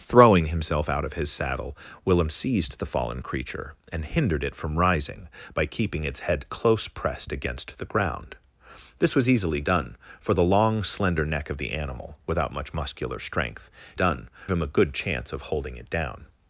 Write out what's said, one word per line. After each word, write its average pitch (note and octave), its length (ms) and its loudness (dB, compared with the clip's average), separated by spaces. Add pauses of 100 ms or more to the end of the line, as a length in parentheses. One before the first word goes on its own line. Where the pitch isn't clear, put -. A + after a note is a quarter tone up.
Throwing G#2+ 460 8
himself D#2 420 -2
out C#2+ 160 -2
of - 80 -10
his D2+ 180 0
saddle, C2 460 -2 (260)
Willem E2+ 260 4
seized - 500 2
the F2 80 -4
fallen B1 340 -4
creature, - 540 -8 (180)
and D#2+ 100 -4
hindered D#2+ 400 0
it - 120 -6
from D#2 240 -4
rising, F2 500 0 (240)
by D#2+ 140 0
keeping D#2 360 -4
its C#2 180 -4
head - 280 -4
close - 380 2
pressed - 440 -4
against C2+ 460 -6
the - 80 -10
ground. - 500 -4 (640)
This - 180 4
was B2+ 140 4
easily F2 320 2
done, D2+ 340 -2 (240)
for - 140 -2
the F#2 100 4
long G#2 400 4
slender F2 420 0
neck D2+ 240 -4
of C#2+ 100 -6
the D2+ 120 -6
animal, C2+ 540 -8
without E2 260 -2
much C#2+ 220 -8
muscular C#2 460 -4
strength, - 500 -6 (240)
done D#2 340 0 (220)
him F2 140 0
a D2+ 100 -6
good E2 200 4
chance C2+ 400 -6
of C2 100 -8
holding C2+ 320 -6
it A#1 140 -16
down. D#2 360 -6 (240)